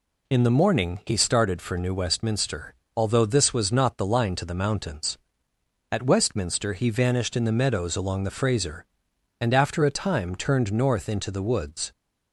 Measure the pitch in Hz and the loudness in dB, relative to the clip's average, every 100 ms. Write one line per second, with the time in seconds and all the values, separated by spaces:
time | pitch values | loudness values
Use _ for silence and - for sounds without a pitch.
0 | _ _ _ 131 120 127 196 160 87 92 | _ _ _ 2 4 6 4 4 0 -4
1 | - 113 - 123 107 90 - 90 90 95 | -4 -2 2 2 2 -2 -4 -4 -2 -2
2 | 90 - 113 107 - 78 - _ _ - | -2 -2 -2 -2 -4 -6 -12 _ _ -4
3 | 110 117 110 139 139 123 98 123 127 - | 2 2 4 4 2 0 0 2 0 0
4 | 98 120 107 90 87 87 101 104 - 76 | 0 2 0 -4 -6 -2 -2 -2 -4 -8
5 | - - _ _ _ _ _ _ _ 113 | -8 -10 _ _ _ _ _ _ _ -4
6 | 131 208 220 107 87 - 104 98 120 110 | 2 2 2 -2 -4 -4 -4 0 0 2
7 | 123 123 113 123 113 113 135 104 87 87 | 2 2 0 0 0 2 2 0 -2 -4
8 | 95 95 98 - 131 123 92 - _ _ | -2 -2 -4 -2 0 0 -2 -10 _ _
9 | _ _ _ _ 117 131 143 - 147 - | _ _ _ _ 2 2 2 2 0 0
10 | 202 156 90 90 - 135 110 110 139 110 | -2 -2 -2 -6 0 0 2 0 0 0
11 | - 104 - 95 98 117 76 - - _ | -2 -4 -4 -4 -2 -2 -4 -10 -12 _
12 | _ _ _ | _ _ _